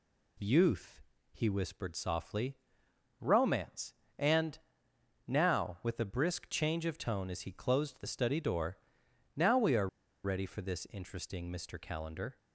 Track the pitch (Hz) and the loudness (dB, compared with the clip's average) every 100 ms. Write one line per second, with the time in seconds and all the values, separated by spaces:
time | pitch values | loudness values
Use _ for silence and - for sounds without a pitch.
0 | _ _ _ - 101 139 185 95 - - | _ _ _ -6 4 6 6 2 -6 -20
1 | - _ _ - 110 98 92 - 92 80 | -20 _ _ -2 0 0 -2 -4 -8 -4
2 | - 82 - 104 127 - _ _ _ _ | -2 -2 -2 -4 -4 -6 _ _ _ _
3 | _ _ 120 214 254 120 85 - - _ | _ _ 2 4 4 0 -2 -10 -14 _
4 | _ - 143 160 160 - _ _ _ _ | _ -2 2 2 0 -8 _ _ _ _
5 | _ _ - 135 175 127 90 90 117 - | _ _ -2 2 4 2 0 -2 -4 -2
6 | 104 120 165 - - - 151 165 165 151 | -2 0 0 -2 -6 -2 0 0 -2 -4
7 | - 101 92 90 - - - 135 151 - | -2 -2 -2 -4 -8 -6 2 2 0 -6
8 | - - 120 151 123 85 80 - _ _ | -10 -2 0 0 0 0 -2 -4 _ _
9 | _ _ _ - 180 254 208 117 98 _ | _ _ _ 0 2 4 4 4 2 _
10 | _ _ 98 95 98 - 92 87 - 101 | _ _ -2 -2 -2 -4 -4 -4 -6 -10
11 | 92 90 - 90 87 87 - 87 - 80 | -8 -8 -6 -6 -4 -6 -8 -12 -6 -6
12 | 78 80 110 - _ | -6 -6 -6 -8 _